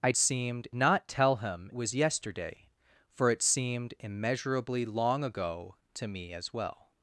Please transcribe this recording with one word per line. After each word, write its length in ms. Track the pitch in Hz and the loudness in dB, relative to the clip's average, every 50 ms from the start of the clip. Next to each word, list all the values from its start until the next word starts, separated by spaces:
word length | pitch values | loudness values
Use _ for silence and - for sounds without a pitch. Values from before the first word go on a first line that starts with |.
| - | 4
I 80 | 131 123 | 4 4
seemed 520 | - - - 135 127 123 123 120 120 110 - - | 4 2 2 2 0 -2 -2 -4 -6 -8 -8 0
not 340 | 123 131 151 190 185 _ - | 4 4 4 4 4 _ -4
tell 280 | - - 135 135 135 | 2 4 6 6 6
him 340 | 101 113 104 90 85 90 98 | 2 -2 -4 -6 -6 -10 -10
was 220 | - 123 120 104 110 | -6 -4 -4 -2 2
yesterday. 760 | 131 151 156 - - - 110 90 - 85 78 - - _ _ _ _ _ _ _ _ _ _ | 2 2 2 2 -2 -6 -6 -6 -6 -6 -6 -8 -12 _ _ _ _ _ _ _ _ _ _
For 180 | _ - 131 120 | _ 4 4 4
it 120 | 113 - | 4 4
seemed 520 | - - - 135 127 123 123 120 120 117 - _ | 2 2 2 2 0 -2 -2 -4 -6 -8 -10 _
immeasurably 880 | - 107 101 104 107 113 131 127 - 135 131 131 113 - 123 123 120 | -8 -8 -4 -2 0 0 0 0 0 -2 -2 -2 -2 -2 -2 -2 -2
long 400 | 110 104 113 117 120 127 139 147 | -2 0 2 2 2 2 2 -2
ago 500 | 127 101 101 92 85 85 87 87 92 - _ _ _ _ | -4 -4 -2 -4 -4 -4 -6 -10 -14 -16 _ _ _ _
to 120 | - 120 | -8 -8
me 260 | 104 98 92 87 87 | -6 -6 -8 -8 -8
as 200 | 87 85 90 - | -10 -10 -10 -8
well. 360 | - 117 104 87 - - - _ _ _ | -6 -6 -6 -6 -8 -12 -20 _ _ _